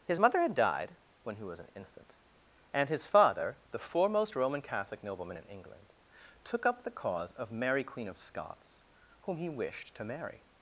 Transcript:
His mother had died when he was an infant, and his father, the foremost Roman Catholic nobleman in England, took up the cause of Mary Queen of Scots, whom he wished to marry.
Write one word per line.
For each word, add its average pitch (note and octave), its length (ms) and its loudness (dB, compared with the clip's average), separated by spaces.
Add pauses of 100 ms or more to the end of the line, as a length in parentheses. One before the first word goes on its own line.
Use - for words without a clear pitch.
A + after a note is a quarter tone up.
His E3+ 160 0
mother B3 240 6
had B3+ 140 2
died F2+ 420 2 (260)
when G#2+ 140 -8
he A2 60 -10
was F2 160 -8
an F2 160 -16
infant, - 420 -18 (560)
and C#3 160 2
his D3 180 -2
father, B2+ 500 6 (140)
the A2+ 80 -6
foremost G#3 560 2
Roman C#3 260 0
Catholic G#2 420 -6
nobleman F2+ 340 -8
in E2 100 -12
England, G2 480 -18 (500)
took A#3+ 220 -4
up B3 180 2
the A#3+ 80 -6
cause F2+ 420 -2
of A2+ 180 -8
Mary B2+ 320 0
Queen A#2+ 240 -8
of F2+ 100 -10
Scots, - 680 -12 (380)
whom F3+ 160 -4
he E3+ 120 -4
wished A#2 460 -6
to - 80 -10
marry. B2 400 -8 (180)